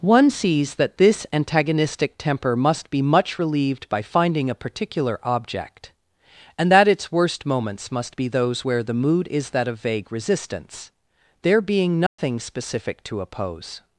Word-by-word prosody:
One 240 +9 +7
sees 155 - 0
that - - -1
this 205 +3 +5
antagonistic 155 -1 0
temper 135 -5 -1
must 150 +6 +1
be 140 -2 -1
much 175 +7 +3
relieved 145 -6 -1
by 105 -1 -2
finding 155 +3 +1
a 120 - -3
particular 150 - -4
object, 120 -2 -5 0.6
and 170 +4 +3
that 200 +2 +9
its 195 -5 +2
worst 170 -2 0
moments 120 -6 -4
must 120 +1 -6
be 130 -2 -3
those 125 -1 -1
where 125 -2 -1
the 120 +2 -6
mood 155 +9 +1
is 145 -3 -4
that 125 -2 0
of 115 -2 -7
vague 110 -4 -4
resistance, 130 - -5 0.5
there 205 +6 +5
being 185 -5 +1
nothing 145 -9 -2
specific - - -7
to 105 - -6
oppose. 90 -2 -9
145 Hz, 160 wpm, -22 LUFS, 120-170 Hz, 0.6 s, that